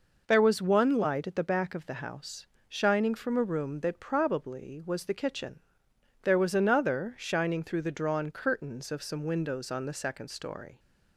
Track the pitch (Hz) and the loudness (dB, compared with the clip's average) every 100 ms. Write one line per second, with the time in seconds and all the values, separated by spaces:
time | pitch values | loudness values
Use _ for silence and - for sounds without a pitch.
0 | _ _ _ 220 220 208 185 202 254 269 | _ _ _ 6 6 4 4 6 6 4
1 | 165 139 165 180 165 185 185 180 - 127 | 2 0 -2 -2 0 0 0 -6 -8 -10
2 | 120 131 - - - _ _ - 208 202 | -8 -10 -14 -16 -18 _ _ 2 4 4
3 | 220 226 247 240 220 160 139 147 208 - | 2 0 -2 0 0 0 -2 -2 -2 -4
4 | - 277 311 165 131 127 127 139 165 175 | -2 0 2 0 -4 -12 -12 -12 -6 -4
5 | - 196 277 - 131 - _ _ _ _ | -4 -2 -2 -4 -10 -12 _ _ _ _
6 | _ _ 190 185 185 196 202 262 226 127 | _ _ 2 4 4 4 4 4 2 -2
7 | 208 - - 170 170 165 160 170 160 151 | -4 -8 -2 0 2 -2 -2 -2 -2 -2
8 | 156 156 151 - 262 - 147 214 - 147 | -2 0 -2 -4 -2 -2 -4 -10 -8 -8
9 | - 151 151 165 156 131 127 127 131 151 | -6 -6 -2 -2 -2 -4 -4 -4 -4 -4
10 | 139 - 123 - - - - - _ _ | -6 -6 -12 -10 -10 -10 -14 -20 _ _
11 | _ | _